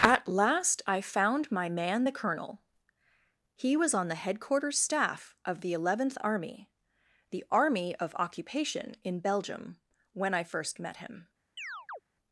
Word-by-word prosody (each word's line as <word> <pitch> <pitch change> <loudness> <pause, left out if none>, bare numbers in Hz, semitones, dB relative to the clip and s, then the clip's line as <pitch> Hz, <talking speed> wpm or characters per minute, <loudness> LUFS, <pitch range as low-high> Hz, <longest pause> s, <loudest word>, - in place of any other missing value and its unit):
At 255 0 +8
last 225 - +4
I 195 -1 +1
found 235 +9 +1
my 180 -4 0
man 175 +8 0
the 270 - +2
Colonel. - - -4 1.0
He 265 +2 +2
was 330 -1 +4
on 190 -3 +1
the 165 - -2
Headquarters 275 - 0
staff 295 0 +2
of 180 -2 -3
the 180 -2 -4
Eleventh 200 +11 0
Army, 215 +1 -3 0.6
the - - -6
army 180 - +3
of 170 -2 -5
occupation 250 - -3
in 180 -1 -4
Belgium, 200 -2 -3 0.4
when 195 -2 -1
I 170 - +2
first 170 - -5
met - - -8
him. - - -15
200 Hz, 140 wpm, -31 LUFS, 180-270 Hz, 1.0 s, At